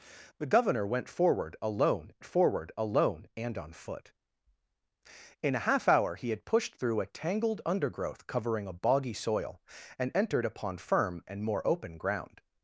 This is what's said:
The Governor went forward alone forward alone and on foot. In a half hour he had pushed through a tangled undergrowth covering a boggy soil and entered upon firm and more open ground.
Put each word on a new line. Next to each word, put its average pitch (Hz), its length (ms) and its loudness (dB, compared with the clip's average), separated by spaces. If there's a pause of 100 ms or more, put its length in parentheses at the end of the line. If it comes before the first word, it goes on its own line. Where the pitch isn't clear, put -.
(380)
The 147 80 -4
Governor 147 400 4
went 120 200 -2
forward 101 540 2
alone 107 520 0 (100)
forward 107 540 2
alone 110 600 0
and 113 200 -6
on 80 140 -10
foot. - 400 -12 (1300)
In 135 140 2
a 120 40 0
half 247 280 2
hour 107 280 6
he 117 160 -4
had 107 140 -4
pushed - 300 0
through 117 240 0
a 95 80 -2
tangled 208 580 -2
undergrowth 127 640 -2
covering 110 400 -2
a 95 60 -8
boggy 123 400 0
soil 107 480 -2 (360)
and 127 160 -2
entered 160 320 2
upon 98 320 -4
firm 98 500 0
and 101 160 -6
more 107 220 -2
open 120 320 0
ground. 92 440 -4 (220)